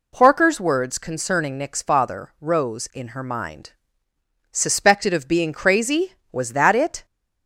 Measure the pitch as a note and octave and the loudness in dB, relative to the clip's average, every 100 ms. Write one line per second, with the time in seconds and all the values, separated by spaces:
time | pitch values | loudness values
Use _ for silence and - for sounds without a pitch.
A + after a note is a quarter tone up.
0 | _ - B3+ C#4+ E4 - F3 C3 B2+ - | _ 6 6 6 2 2 0 0 -2 -6
1 | - D#3+ - F3+ D3 C3+ C#3+ - - D3 | -8 -8 -2 -2 -2 -6 -8 -8 0 2
2 | A#2+ F#2 - _ D3+ E3 B2+ A2+ - C3+ | 2 -4 -12 _ -2 0 0 -6 -10 -12
3 | A#2 B2 C3 A#2+ F2 D#2 - _ _ _ | -12 -10 -8 -6 -8 -12 -20 _ _ _
4 | _ _ _ _ _ - D#3+ - G3+ G3+ | _ _ _ _ _ -6 -4 2 2 2
5 | G#3 F3 C3+ E3 D#3+ - F#3+ G3 A#3 D4+ | 0 -4 -2 -2 -2 -2 0 2 0 -2
6 | F#4 _ _ B2 A#2+ B2+ D#3 A3 E4+ - | -4 _ _ -6 -4 2 4 4 -2 -6
7 | _ _ _ _ | _ _ _ _